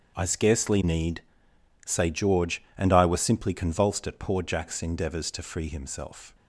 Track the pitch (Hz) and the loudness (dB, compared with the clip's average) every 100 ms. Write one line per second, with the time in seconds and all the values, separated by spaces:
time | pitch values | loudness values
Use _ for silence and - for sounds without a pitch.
0 | _ - 90 - 107 117 - 101 90 82 | _ -6 -4 2 4 4 4 2 4 2
1 | 82 80 _ _ _ _ _ _ - - | 0 -4 _ _ _ _ _ _ -6 -2
2 | 85 80 101 92 85 - _ - 95 90 | -2 0 2 2 0 -6 _ -2 6 6
3 | 90 87 - 113 104 87 87 80 101 - | 6 2 2 0 0 -2 -2 0 0 0
4 | 87 - - 92 85 85 80 - 85 85 | -8 -8 -4 -4 -2 -6 -6 -8 -6 -4
5 | 82 82 - - - 87 78 71 71 - | -4 -4 -6 -10 -10 -8 -6 -8 -10 -12
6 | 67 - - _ | -12 -14 -20 _